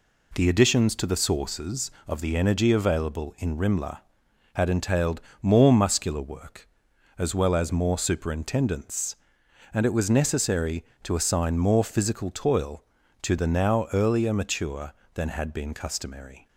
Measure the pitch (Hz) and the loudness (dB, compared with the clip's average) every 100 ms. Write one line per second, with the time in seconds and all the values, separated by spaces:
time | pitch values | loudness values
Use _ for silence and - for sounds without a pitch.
0 | _ _ _ - 90 90 123 127 113 - | _ _ _ 0 2 4 4 4 2 0
1 | 92 92 - 76 69 - 78 127 - - | -4 -2 0 -2 -4 -10 -8 -8 -10 -12
2 | - 78 82 82 95 98 117 113 98 80 | -10 -6 -2 2 2 4 2 4 2 0
3 | 78 78 73 - 85 78 101 95 71 76 | -2 -6 -10 -6 -4 -2 0 0 -4 -12
4 | _ _ _ _ _ - 87 90 - 90 | _ _ _ _ _ -2 0 0 0 0
5 | 85 82 - - 98 110 135 117 98 - | 0 -2 -10 -6 4 6 8 6 4 0
6 | 90 76 67 69 - - - _ _ _ | -4 -6 -8 -14 -16 -20 -20 _ _ _
7 | _ - 87 95 92 87 80 87 87 87 | _ -6 -4 2 2 2 0 0 0 0
8 | - 85 82 78 - 135 127 76 - - | -2 -2 -4 -6 -4 0 0 -2 -6 -8
9 | - - _ _ _ _ - 110 117 113 | -8 -10 _ _ _ _ -6 0 2 0
10 | 101 120 147 147 - 90 80 82 - _ | 2 2 2 -2 0 0 0 -4 -10 _
11 | - 87 - 90 85 85 92 110 110 - | -4 -2 0 0 0 2 2 2 2 -2
12 | 104 110 95 - 147 117 71 78 _ _ | -2 -4 -8 -4 0 0 -2 -12 _ _
13 | _ _ - 90 85 85 98 113 110 98 | _ _ -2 0 2 2 2 2 0 2
14 | 107 117 113 107 - - 80 71 73 _ | 2 2 0 -2 -2 -4 -6 -6 -12 _
15 | _ - 78 80 78 76 73 78 71 - | _ -6 -4 -4 -6 -6 -8 -8 -8 -8
16 | 69 67 67 67 _ | -10 -14 -18 -20 _